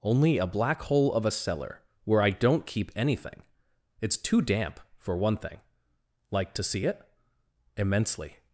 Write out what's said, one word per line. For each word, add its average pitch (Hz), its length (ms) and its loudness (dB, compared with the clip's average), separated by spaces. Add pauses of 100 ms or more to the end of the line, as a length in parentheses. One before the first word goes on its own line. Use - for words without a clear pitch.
"Only 135 340 4
a 92 100 0
black 110 360 -2
hole 143 300 2
of 110 120 0
a 110 60 2
cellar, - 520 -6 (200)
where 107 180 4
I 104 80 4
don't 123 360 2
keep - 300 -6
anything. - 480 -4 (580)
It's - 160 -2
too - 240 2
damp, 104 380 -2 (180)
for 92 180 -4
one 101 220 2
thing. - 240 -12 (680)
Like 98 260 -2
to 101 80 -6
see 101 220 -4
it?" - 220 -4 (680)
"Immensely." 98 640 -2 (140)